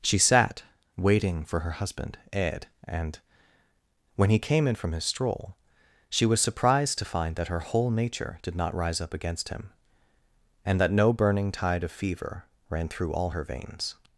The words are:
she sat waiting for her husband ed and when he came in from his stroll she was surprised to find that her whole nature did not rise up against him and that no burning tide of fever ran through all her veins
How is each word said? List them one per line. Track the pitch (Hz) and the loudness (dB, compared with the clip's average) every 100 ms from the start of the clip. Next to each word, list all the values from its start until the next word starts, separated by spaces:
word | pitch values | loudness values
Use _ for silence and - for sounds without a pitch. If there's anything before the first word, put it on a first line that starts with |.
she | - 98 | 2 4
sat | - 127 110 - - _ _ - | 6 6 6 -2 -18 _ _ 0
waiting | 95 104 101 85 | 4 4 2 -2
for | 78 85 | -2 -2
her | 82 | -2
husband | 80 98 - - - - | -4 -6 -6 -10 -10 -8
ed | 98 87 - - _ | -2 -2 -4 -12 _
and | - 82 80 - _ _ _ _ _ _ _ _ _ | -8 -6 -6 -8 _ _ _ _ _ _ _ _ _
when | - 101 | 2 4
he | 107 | 4
came | - 156 143 | 4 2 2
in | |
from | 110 87 | 0 -2
his | 80 | -2
stroll | - - 127 - - - _ _ _ _ _ | -4 -2 -2 -2 -10 -18 _ _ _ _ _
she | - | 2
was | 113 113 | 4 4
surprised | - - 123 139 143 - | 2 2 4 4 2 -4
to | |
find | 104 87 82 | -4 -2 -2
that | 85 85 | -2 -2
her | 85 | -4
whole | - 113 123 | 0 0 2
nature | 113 120 - - 82 | 0 -2 -4 -8 -8
did | - | -8
not | 87 85 | -4 -2
rise | 87 85 82 | -2 -2 -4
up | 82 | -6
against | 80 85 85 - | -6 -6 -6 -8
him | - 101 _ _ _ _ _ _ _ _ _ | -8 -10 _ _ _ _ _ _ _ _ _
and | 98 95 | -2 2
that | 90 | 4
no | 104 107 | 6 4
burning | 117 104 101 101 | 4 2 2 -2
tide | - 92 87 | -2 -2 0
of | 87 | -4
fever | - 98 85 - 90 - _ _ | -4 -4 -4 -8 -10 -16 _ _
ran | 80 82 | -4 -4
through | - 85 | -4 -4
all | 78 90 | -2 -2
her | 82 | -4
veins | 73 64 - - - - _ | -6 -8 -10 -8 -10 -10 _